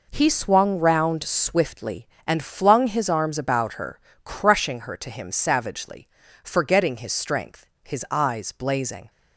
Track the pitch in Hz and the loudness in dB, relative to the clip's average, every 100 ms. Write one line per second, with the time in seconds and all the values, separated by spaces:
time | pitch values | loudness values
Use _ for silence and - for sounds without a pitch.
0 | _ - 294 - - 190 202 190 165 160 | _ 2 2 2 4 4 4 4 4 4
1 | 160 160 - - - 170 151 - 110 90 | 2 -2 -4 -4 0 0 0 -4 -8 -8
2 | - _ - 160 - - 190 226 254 214 | -14 _ -4 -2 -4 2 6 6 4 -2
3 | 190 160 156 151 139 120 113 - 71 - | 0 0 0 -2 0 0 0 -6 -10 -12
4 | _ _ - - 202 208 - 120 - 90 | _ _ -16 0 4 4 0 -8 -10 -12
5 | - 120 92 - - 131 110 - - - | -12 -10 -8 -4 0 0 -2 -10 -14 -16
6 | - _ _ - - - 147 190 202 117 | -20 _ _ -20 -2 -2 4 2 2 -4
7 | 113 - - 139 - - _ _ - 127 | -8 -8 -4 -6 -6 -18 _ _ -10 -10
8 | - 147 143 113 98 - 131 135 127 92 | -4 0 0 -2 -10 -6 -2 -2 -4 -10
9 | 107 _ _ | -18 _ _